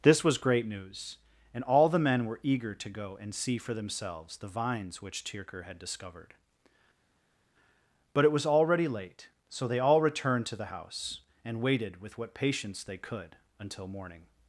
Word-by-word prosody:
This 150 +1 +9
was 155 -7 +4
great 120 -3 +3
news; 95 - -9 0.4
and 120 - -6
all 140 +5 +8
the 180 +2 +3
men 130 -6 +3
were 115 +1 -7
eager 130 -7 0
to 105 - -10
go 100 -1 -10
and 105 -1 -9
see 120 +3 -1
for 120 +1 -6
themselves 95 -6 -7
the 105 - -12
vines 105 -3 -4
which 95 -2 -8
Tyrker 95 -3 -9
had 95 -1 -13
discovered. - - -10 1.8
But 145 +1 +7
it 150 - +9
was 150 0 +1
already 160 +3 +5
late, 100 - -8 0.2
so 130 - -4
they 125 +1 0
all 145 +5 +7
returned 135 -7 +2
to - - -5
the 110 -1 -7
house, 95 -2 -7 0.2
and 115 0 -6
waited 115 -9 0
with 105 +3 -15
what 115 -1 -8
patience 135 -8 -2
they 95 -2 -10
could - - -10 0.2
until 100 -2 -10
morning. 90 -4 -12
115 Hz, 180 wpm, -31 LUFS, 100-135 Hz, 1.8 s, This